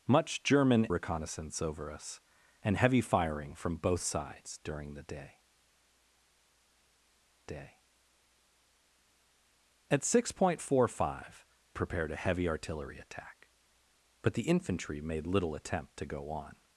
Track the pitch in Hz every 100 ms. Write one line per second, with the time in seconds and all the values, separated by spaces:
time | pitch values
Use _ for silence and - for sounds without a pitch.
0 | - 139 160 - - 139 135 117 110 87
1 | - 80 78 - 78 - 82 76 73 76
2 | - - _ _ _ _ 110 98 127 127
3 | - 98 82 73 71 82 87 82 98 87
4 | - 82 69 - - - - 76 73 73
5 | - 76 67 _ _ _ _ _ _ _
6 | _ _ _ _ _ _ _ _ _ _
7 | _ _ _ _ - 147 139 _ _ _
8 | _ _ _ _ _ _ _ _ _ _
9 | _ _ _ _ _ _ _ _ _ 143
10 | - 240 240 - 190 156 - 135 117 -
11 | 80 67 - - _ _ _ - 90 92
12 | 78 76 95 90 87 78 - 78 69 69
13 | - - - - - _ _ _ _ _
14 | _ _ 110 87 - 175 - 90 - 73
15 | 78 80 80 98 85 76 - 90 78 -
16 | 73 76 71 78 76 - _